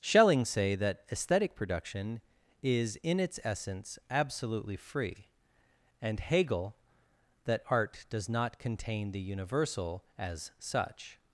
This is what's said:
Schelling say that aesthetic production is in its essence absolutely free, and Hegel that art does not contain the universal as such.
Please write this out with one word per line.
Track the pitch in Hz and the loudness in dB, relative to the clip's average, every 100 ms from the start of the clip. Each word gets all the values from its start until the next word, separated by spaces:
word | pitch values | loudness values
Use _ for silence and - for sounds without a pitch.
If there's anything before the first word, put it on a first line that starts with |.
Schelling | - 208 220 139 | 6 8 8 6
say | 117 107 98 | 4 2 2
that | 98 101 92 - | 2 0 -2 -6
aesthetic | - - 135 104 | -6 2 2 2
production | - 95 85 - 101 104 113 _ _ _ _ | -4 -4 -4 -4 -8 -6 -8 _ _ _ _
is | 135 120 117 104 | 0 2 0 -2
in | 160 185 | 0 2
its | 180 - | 0 -2
essence | 117 101 - 95 - - _ | -4 -4 -4 -6 -8 -16 _
absolutely | 135 147 - 117 110 104 95 | 0 0 -2 -2 -2 -4 -8
free, | - 143 104 - - _ _ _ _ _ _ _ | -6 -4 -4 -6 -18 _ _ _ _ _ _ _
and | 110 110 | -4 -4
Hegel | - 170 160 92 95 - _ _ _ _ _ _ - | 2 2 4 0 -2 -10 _ _ _ _ _ _ -2
that | 113 - | -2 2
art | 123 104 - - | 2 2 -4 -6
does | 110 98 | -6 -2
not | 117 120 - | 0 -2 -2
contain | 123 110 - 107 101 | -4 -4 -2 -2 -2
the | 98 | -4
universal | 95 98 92 131 156 - 87 90 _ - | -4 -4 -2 0 0 -2 -4 -6 _ -8
as | 95 80 - _ | -6 -6 -10 _
such. | - 127 87 - - - _ | -4 -2 -2 -8 -18 -18 _